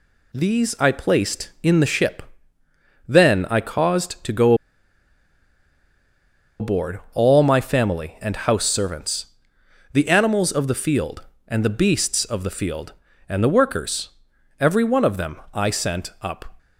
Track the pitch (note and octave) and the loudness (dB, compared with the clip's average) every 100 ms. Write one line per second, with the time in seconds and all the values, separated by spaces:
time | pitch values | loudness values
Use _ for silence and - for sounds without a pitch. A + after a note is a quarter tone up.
0 | _ _ _ B2+ F#3 A#3 A#3 - C#3 - | _ _ _ -4 -2 0 -2 2 0 2
1 | - D#3+ G2 - - _ D#3+ E3+ C#3+ - | 2 2 0 -6 -12 _ 2 4 2 0
2 | E3+ - - - _ _ _ _ _ _ | -2 -4 -20 -20 _ _ _ _ _ _
3 | - D3 E3 G2 F2+ A2+ - - E3+ F3+ | 2 6 6 4 0 -2 -2 -2 0 0
4 | F3 - - G#2+ A#2+ A#2 _ _ _ _ | -4 -10 -8 0 4 4 _ _ _ _
5 | _ _ _ _ _ _ _ _ _ _ | _ _ _ _ _ _ _ _ _ _
6 | _ _ _ _ _ - G#2+ F#2+ E2 F#2+ | _ _ _ _ _ -10 -4 -2 -2 -8
7 | - - A#2+ C#3+ D3 C3 - C3+ A2 E2+ | -10 0 4 6 4 2 2 0 0 -2
8 | D#2 - G#2+ G2 - A2 - - F#2+ D#2 | -8 -10 -8 -4 0 0 0 -4 -4 -6
9 | - - - _ _ _ _ _ _ C#3 | -8 -10 -12 _ _ _ _ _ _ -2
10 | D3 F#3 A3 G#3 F3+ D3 C#3 B2 - C#3 | 2 2 2 0 0 -2 -2 -2 -2 -2
11 | D#2 - - _ _ A2+ A2 G#2 G3+ D3 | -2 -10 -20 _ _ -2 -2 2 0 2
12 | - - - G#2+ F2+ - F#2 D#2 D#2+ - | -2 -4 -4 -6 -6 -6 -6 -6 -12 -20
13 | _ _ - G2 A#2 G#3 C4 E2 - - | _ _ -6 -2 2 2 0 -2 -6 -10
14 | - _ _ _ _ _ C#3+ G3+ A#3 C4 | -10 _ _ _ _ _ 0 2 0 2
15 | F3+ F#2+ D#2+ D2 - - G#2 - - F2 | 0 -2 -8 -10 -12 -4 -2 -2 -4 -6
16 | - _ F2+ E2 - - _ | -8 _ -10 -10 -14 -20 _